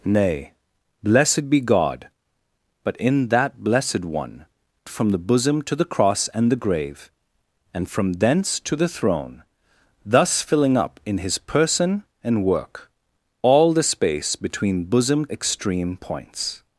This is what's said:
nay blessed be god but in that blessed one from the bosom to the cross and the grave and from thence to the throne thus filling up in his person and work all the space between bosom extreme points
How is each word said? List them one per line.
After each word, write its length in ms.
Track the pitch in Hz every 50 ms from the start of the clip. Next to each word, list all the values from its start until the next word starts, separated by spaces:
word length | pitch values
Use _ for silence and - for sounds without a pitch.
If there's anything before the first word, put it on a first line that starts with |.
| _
nay 500 | 98 101 104 101 92 80 71 69 - _ _ _ _ _ _ _ _ _ _ -
blessed 440 | 104 107 127 151 - - 160 147
be 140 | 135 147 143
god 460 | 127 117 113 92 80 71 65 62 - - _ _ _ _ _ _ _ _ _ _ _ _ _ _ _
but 140 | 107 92
in 300 | - - 127 139 139 131
that 360 | 110 113 120 131 139 - - 101
blessed 400 | 107 113 131 - - - 104 87
one 440 | 85 78 76 67 60 55 60 78 _ _ _ _ _ _ _ _
from 220 | - - - 117 107
the 80 | 98
bosom 460 | 87 87 95 123 127 120 143 147 151 139
to 120 | - 151
the 120 | 143 170
cross 420 | - - - 107 98 104 - - -
and 200 | - 110 117 117
the 40 | 131
grave 540 | 120 - 104 90 78 73 71 71 - - - _ _ _ _ _ _ _ _ _ _ _ _ -
and 160 | 90 90 -
from 240 | - - 101 95 87
thence 460 | 87 107 113 143 185 190 - - -
to 160 | _ - 156
the 140 | 143 175 170
throne 540 | - - - 110 87 76 67 64 64 - _ _ _ _ _ _ _ _ _ _ _ _ _
thus 360 | 101 110 135 175 - - -
filling 360 | - - 160 151 143 135 131
up 220 | 123 80 - _ - _
in 140 | 107 101 90
his 200 | 87 95 - -
person 640 | _ - - 143 160 160 - - 175 180 196 202 - _ _ _
and 220 | - 117 117 107 95
work 480 | 95 90 76 65 _ _ - - _ _ _ _ _ _ _ _ _ _ _
all 320 | - 123 135 147 160 170 160
the 100 | 165 156
space 520 | - - _ 107 85 76 76 - - -
between 480 | _ 95 92 - - 110 101 95 90
bosom 460 | 85 87 110 123 123 127 147 147 151
extreme 680 | - 107 - - - - - - 107 90 90 87 90 92
points 680 | - - - 82 69 58 - - - - - - - _ _ _